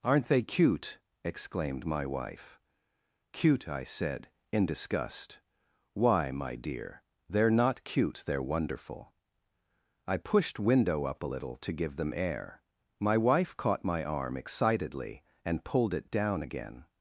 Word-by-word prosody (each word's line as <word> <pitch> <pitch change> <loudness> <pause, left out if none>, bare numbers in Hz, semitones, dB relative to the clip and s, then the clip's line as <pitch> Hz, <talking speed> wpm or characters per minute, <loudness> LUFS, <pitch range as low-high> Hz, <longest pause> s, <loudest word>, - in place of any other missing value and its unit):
"Aren't 135 0 +4
they 135 -4 +6
cute!" - - +2 0.3
exclaimed 65 -5 -4
my 75 -3 -1
wife. 65 -2 -7 0.7
"Cute!" 145 - +4
I 70 -4 -5
said, - - -3 0.2
in 105 -3 +4
disgust. 80 -5 -3 0.5
"Why, 65 - +4
my 70 -2 -5
dear, - - -8 0.3
they're 110 +2 +5
not 120 +3 +4
cute - - 0
they're 70 - -1
wonderful!" 75 +4 -4 0.9
I - - +1
pushed 205 - +2
window 105 - +4
up 70 - -5
a - - -3
little 65 -2 -6
to - - -5
give 80 -4 -4
them 75 - -2
air. 90 -2 -4 0.4
My 105 +2 +3
wife 130 +11 +4
caught - - 0
my 85 -4 0
arm 65 -3 -3
excitedly 110 +11 -1 0.2
and 85 -1 -2
pulled 120 -7 +2
it - - -5
down 105 -2 0
again. - - -9
85 Hz, 140 wpm, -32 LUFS, 70-115 Hz, 0.9 s, they